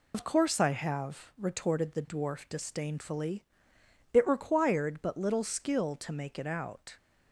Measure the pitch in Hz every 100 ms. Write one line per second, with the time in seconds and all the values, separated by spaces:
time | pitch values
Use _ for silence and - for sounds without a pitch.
0 | _ 214 - 311 330 - 156 135 143 143
1 | 139 151 - - 190 - 175 156 160 156
2 | 147 156 147 143 - 156 - - 151 151
3 | - 151 156 202 _ _ _ _ _ _
4 | _ 240 240 262 - 311 320 170 147 151
5 | 175 - 196 226 214 - - 277 160 147
6 | - 147 143 - 143 165 127 - - -
7 | _ _ _